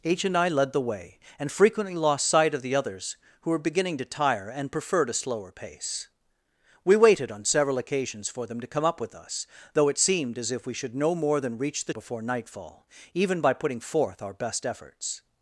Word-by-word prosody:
H. 175 +4 +1
and 190 -2 0
I 175 +1 +4
led 140 -4 +1
the 145 - +2
way, 95 -7 -7 0.2
and 145 0 -5
frequently 205 -2 +4
lost 150 -4 +3
sight 160 -2 +6
of 145 - -3
the 130 +1 -2
others 95 -10 -3 0.2
who 165 - -2
were 165 - +1
beginning 170 +1 0
to 130 - -6
tire 135 -10 0
and 140 +3 -7
preferred 155 -4 0
a - - -4
slower - - -3
pace. - - -7 0.8
We 195 - +8
waited 210 - +7
on 105 -1 -13
several 140 +1 +4
occasions 125 -5 -3
for 120 -2 -7
them 115 0 -8
to 125 - -10
come 150 +3 -2
up 165 0 +2
with 115 - -7
us, - - -7 0.3
though 145 -2 +5
it - - -3
seemed 150 - +3
as 120 0 -2
if 125 -1 -5
we 125 - -6
should 130 0 -7
no 155 +5 +2
more 150 -3 +1
than 120 -4 -5
reach 145 +2 -2
the - - -5
before 110 +1 -7
nightfall, 120 0 -7 0.3
even 185 -1 +1
by 135 - +5
putting 130 -5 -4
forth 155 -5 -2
our 100 -1 -8
best 100 - -4
efforts. - - -6
140 Hz, 220 wpm, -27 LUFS, 120-165 Hz, 0.8 s, We